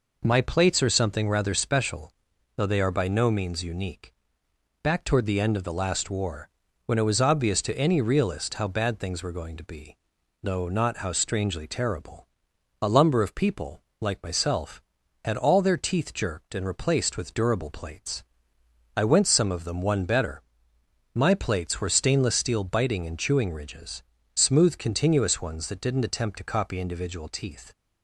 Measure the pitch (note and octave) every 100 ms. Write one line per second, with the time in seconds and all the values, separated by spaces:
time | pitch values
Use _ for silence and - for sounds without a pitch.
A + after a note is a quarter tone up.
0 | _ _ A#2 B2 - - F3+ - B2 -
1 | A2 A2 G#2+ G#2 G2+ F#2 - C#3 - E2
2 | D#2 _ _ _ _ - G2+ G2+ F#2+ F#2+
3 | F#2 G#2 A#2+ G#2 F2+ E2+ F2 E2+ F#2+ -
4 | - _ _ _ _ _ _ _ D3 F3
5 | - C#3+ G#2+ G2+ G#2+ G#2 F2+ E2+ F#2+ F2+
6 | - F#2+ F#2+ D#2+ - _ _ _ - A2+
7 | G#2+ G#2 C3 D#3 A#2 F#2 - - D3 F3
8 | A2 C#3+ G#2+ D2 - - G#2 G2 A#2 A2
9 | F#2+ F2+ F2+ F2 E2 D#2+ E2 D#2+ - -
10 | _ _ _ _ G2 F#2 F2+ G2+ A#2 -
11 | F#2+ E2+ - A2+ G#2 D#2+ D#2 - A#2+ E2
12 | - - _ _ _ _ _ _ G#2 A#2+
13 | E3 B2 G2 - G3+ - C#2+ - _ _
14 | G#2 F#2 F2 E2 D3+ G#2 D2 - _ _
15 | _ _ - G#2+ B2+ F#3+ F#3+ E3+ - F#3
16 | - - F#2 D#2 _ G2+ F#2+ F2+ - D#3
17 | - - - - A#2 G#2+ D2+ - - D2+
18 | - - - _ _ _ _ _ _ -
19 | A2 E3+ G#3 - G#2 F2 E2 F2 F#2+ G#2
20 | F2+ A#2+ A2 - _ _ _ _ _ _
21 | _ A#2 C#3+ G3 - G2 E2+ - F#2+ -
22 | C3 C3+ B2+ - - A2+ F#2+ A2+ B2+ G2
23 | E2 E2 - C#3 G2+ D#2 D2+ - - -
24 | _ _ _ - - C#3 F3 - A#2+ G#2
25 | D3+ D3+ F#2+ - D2+ D#2+ - F#2+ B2+ C3
26 | A2+ - A2 - - A2 G2 F2+ F2+ F2
27 | F2+ F2 D#2 - G2 D2+ - _ _ _